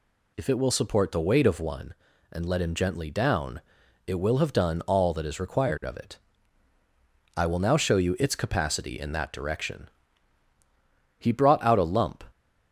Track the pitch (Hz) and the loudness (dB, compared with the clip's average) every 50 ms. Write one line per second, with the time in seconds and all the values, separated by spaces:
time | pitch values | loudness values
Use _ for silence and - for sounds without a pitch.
0 | _ _ _ _ _ _ _ - - - 131 120 131 127 - - 117 - - 107 | _ _ _ _ _ _ _ -6 -2 -2 0 2 2 0 0 0 -2 2 2 2
1 | 98 - - 85 80 90 117 151 139 110 85 - 80 78 73 71 - 67 - _ | 2 2 0 -2 2 4 4 6 6 4 4 2 -6 -6 -6 -8 -12 -14 -16 _
2 | _ _ _ _ _ _ - 82 85 87 90 90 87 82 82 - 92 95 87 85 | _ _ _ _ _ _ -8 -6 -4 -2 -2 -2 -2 -2 0 0 -2 -2 -2 -6
3 | 82 76 73 98 117 147 123 85 71 65 60 - _ _ _ _ _ _ _ _ | -8 -6 -2 0 0 2 0 0 -2 -6 -10 -14 _ _ _ _ _ _ _ _
4 | _ - 95 87 90 107 123 131 170 147 - 113 92 85 82 85 - - 98 98 | _ -6 -4 0 2 2 2 2 2 2 2 0 2 2 0 -2 -2 0 2 2
5 | 92 87 80 80 78 76 - - 92 - - 135 135 123 76 - - 62 - - | 2 2 0 -2 -6 -6 -6 -8 -8 -4 -2 -2 0 0 -2 -4 -6 -8 -8 -10
6 | - - - _ _ _ _ _ _ _ _ _ _ _ _ _ _ _ _ _ | -14 -16 -20 _ _ _ _ _ _ _ _ _ _ _ _ _ _ _ _ _
7 | _ _ _ _ _ _ _ 85 87 85 85 90 92 107 147 160 - - 110 98 | _ _ _ _ _ _ _ -2 0 0 0 0 2 2 2 2 2 2 2 4
8 | 90 90 90 - - - - - - - - 92 76 73 - - 73 69 60 - | 4 2 2 0 0 -2 0 -4 -4 -2 0 0 0 0 -4 -6 -6 -8 -8 -8
9 | 71 73 73 80 76 - - 64 67 73 78 - - - 50 - - - _ _ | -6 -6 -4 -4 -4 -6 -8 -8 -6 -6 -6 -4 -6 -10 -10 -12 -18 -20 _ _
10 | _ _ _ _ _ _ _ _ _ _ _ _ _ _ _ _ _ _ _ _ | _ _ _ _ _ _ _ _ _ _ _ _ _ _ _ _ _ _ _ _
11 | _ _ _ _ - 120 113 - 139 139 156 - - 117 117 101 87 82 90 113 | _ _ _ _ -2 -2 2 4 6 4 4 6 4 4 4 4 4 2 2 0
12 | 107 73 - - - - _ _ _ _ _ _ _ _ | 0 -2 -4 -12 -20 -20 _ _ _ _ _ _ _ _